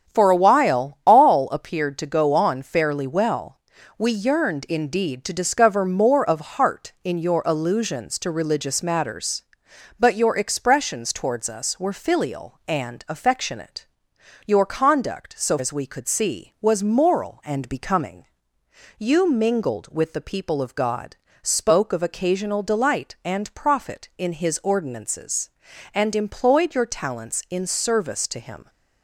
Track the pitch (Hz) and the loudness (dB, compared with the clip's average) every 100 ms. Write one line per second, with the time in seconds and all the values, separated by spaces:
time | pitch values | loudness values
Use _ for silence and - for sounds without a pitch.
0 | _ - 196 180 190 269 240 127 139 - | _ 4 6 6 6 6 4 2 -2 0
1 | - 233 294 156 135 151 - 165 147 139 | 6 8 8 6 0 -6 -6 -4 -4 -4
2 | 143 156 147 143 196 131 135 170 156 143 | -4 0 2 2 2 -2 -2 0 0 -2
3 | 135 165 226 135 78 _ _ _ - _ | -2 0 0 -2 -6 _ _ _ -20 _
4 | 226 220 220 311 277 147 - 160 151 175 | -2 0 0 0 -2 -4 -4 -4 -2 -2
5 | 180 127 - 175 170 - 226 202 190 185 | -4 -6 -8 -6 -4 4 4 4 -2 2
6 | 220 285 196 156 - - 240 - - _ | 4 4 2 0 -4 0 0 0 -18 _
7 | 185 175 170 165 - 156 160 214 214 127 | -6 -4 0 0 0 -2 0 -2 -2 -6
8 | 101 - 180 160 156 151 - - 170 170 | -8 -8 -4 -4 -2 -2 -2 -4 -2 -2
9 | 131 82 - - _ _ _ - - _ | -2 -6 -8 -8 _ _ _ -20 -20 _
10 | 240 202 226 - 202 - 247 285 - 127 | 2 4 0 0 -4 -2 4 2 2 -8
11 | 117 - 135 120 - 113 - - 185 190 | -8 -6 -4 -4 -8 -8 -8 -6 -8 -6
12 | - 339 151 80 - _ - 151 120 120 | -2 -2 -2 -8 -16 _ -6 -4 -4 -10
13 | - 156 254 254 - 113 - - _ _ | -12 -2 0 0 -6 -10 -12 -18 _ _
14 | _ _ - - - 202 196 - 269 302 | _ _ -20 -20 0 2 2 2 2 2
15 | 135 87 - - - 151 127 147 135 - | -2 -10 -16 -8 -2 -2 -2 -6 -8 -8
16 | - - 214 104 - _ 214 208 208 226 | -6 -2 -2 -4 -14 _ 0 0 2 4
17 | 330 320 92 - 147 139 131 135 - 185 | 4 2 -4 -12 -6 -6 -6 -10 -2 -2
18 | 110 87 _ _ _ _ _ _ - _ | -2 -12 _ _ _ _ _ _ -20 _
19 | 214 311 370 240 220 240 165 101 - 156 | 0 2 4 2 2 2 0 -4 -6 -2
20 | 160 151 - 196 - 147 127 - 123 123 | -2 -4 -6 -8 -2 -4 -2 -2 -2 -2
21 | - - _ _ - - - 170 214 170 | -10 -20 _ _ -4 0 4 4 4 -2
22 | 170 - 185 190 208 208 196 214 269 214 | -4 -2 -2 0 -2 -4 -2 0 0 0
23 | - - - 190 208 - 294 277 - - | -6 -10 -6 -4 -6 -4 0 0 -2 -14
24 | - - 180 156 170 160 196 196 147 117 | -16 -6 -6 -2 -2 -2 0 -2 -2 -10
25 | 101 - - - - _ - - - 202 | -8 -10 -6 -6 -8 _ -20 -20 -6 -2
26 | 214 214 208 - 247 294 349 262 233 - | 0 0 -4 0 4 4 2 -2 -4 -4
27 | 143 120 113 - - 185 185 - - 226 | -6 -6 -8 -10 -6 -6 -4 -4 0 0
28 | 156 101 - 120 - 85 - _ _ _ | -2 -6 -6 -8 -12 -16 -18 _ _ _